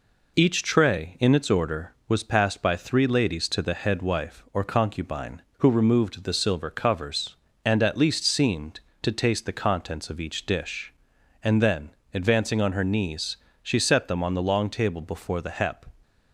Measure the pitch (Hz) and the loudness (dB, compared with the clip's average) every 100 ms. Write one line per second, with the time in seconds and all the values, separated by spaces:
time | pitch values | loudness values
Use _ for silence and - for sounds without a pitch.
0 | _ _ _ - 165 - - - 151 90 | _ _ _ 2 2 0 0 4 4 2
1 | 80 - 123 143 - 95 80 78 87 _ | -6 0 4 4 4 0 0 -6 -8 _
2 | _ 110 - 110 101 - 95 87 - 127 | _ -2 2 2 2 0 -2 -2 0 2
3 | 131 123 107 82 - - 87 85 104 95 | 2 2 0 -2 -4 -2 -4 -2 -2 -2
4 | 90 85 73 - - 101 98 117 110 98 | 0 -2 -4 -14 -8 -6 0 0 0 -2
5 | 87 73 117 - _ _ 139 117 110 120 | -6 -6 -8 -14 _ _ 4 6 4 4
6 | 107 - 92 - 107 90 76 - 120 92 | 2 -4 -6 -2 -2 -2 -4 -2 0 0
7 | 73 - - _ _ _ 117 110 107 104 | -4 -6 -8 _ _ _ 0 2 2 2
8 | 156 - - - 135 82 78 - _ _ | 0 2 -2 0 0 0 -8 -14 _ _
9 | - 104 120 107 - - 107 90 - 80 | -6 0 0 0 -6 -2 -2 -2 -4 -10
10 | - 82 80 - - 90 - - - _ | -8 -8 -8 -8 -4 -4 -4 -12 -14 _
11 | _ _ _ _ 110 107 110 80 76 _ | _ _ _ _ 0 4 4 0 -8 _
12 | _ 98 92 113 104 110 101 92 95 107 | _ -2 2 2 2 0 0 0 0 0
13 | 92 78 - - _ _ - 120 - 135 | -2 -6 -8 -10 _ _ -2 0 2 2
14 | - 87 87 90 92 101 104 - 110 85 | 2 -2 0 0 0 0 0 -2 -2 -2
15 | 80 85 - 90 80 - 92 - - - | -8 -10 -4 -4 -4 -4 -4 -4 -20 -20
16 | _ _ _ | _ _ _